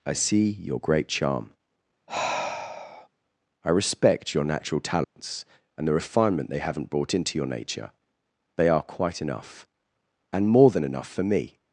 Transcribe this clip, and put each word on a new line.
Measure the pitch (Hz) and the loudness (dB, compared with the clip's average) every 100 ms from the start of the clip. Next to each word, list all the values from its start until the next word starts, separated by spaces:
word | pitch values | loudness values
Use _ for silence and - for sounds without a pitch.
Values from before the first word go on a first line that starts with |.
I | - | -4
see | 76 - 104 107 104 | -4 2 2 2 -2
your | 85 62 | -6 -4
great | - 78 - | 2 2 2
charm; | - 71 65 53 _ _ _ _ _ _ - - - - - - - - - - _ _ _ _ _ | -2 0 -2 -6 _ _ _ _ _ _ -6 -4 -4 -6 -8 -12 -14 -16 -20 -20 _ _ _ _ _
I | - | 0
respect | 87 - - 113 90 - | 2 0 2 2 2 -2
your | 78 | -2
natural | 73 76 - 76 | 0 -2 -2 -4
talents, | - 87 69 - - - - _ _ - | -2 -2 -2 -8 -14 -14 -16 _ _ -6
and | 78 | 0
the | |
refinement | 78 - 117 110 82 67 | 0 0 2 2 0 -4
they | 71 | -4
haven't | 78 76 65 | -4 -6 -4
brought | 73 71 | -4 0
into | 95 80 80 | -2 -2 -4
your | 67 | -4
nature | 62 57 55 53 _ _ _ _ _ _ - | -6 -8 -10 -10 _ _ _ _ _ _ 2
they | 85 | 4
are | 80 | 4
quite | - - 87 - | 0 -4 -4 -2
enough, | 78 58 - - - _ _ _ _ _ _ | -6 -6 -10 -20 -20 _ _ _ _ _ _
and | 95 104 | 0 4
more | 120 135 | 8 8
than | 95 | 6
enough | 71 65 62 | -2 -4 -6
for | - | -4
me! | 95 98 67 _ _ | 0 0 -2 _ _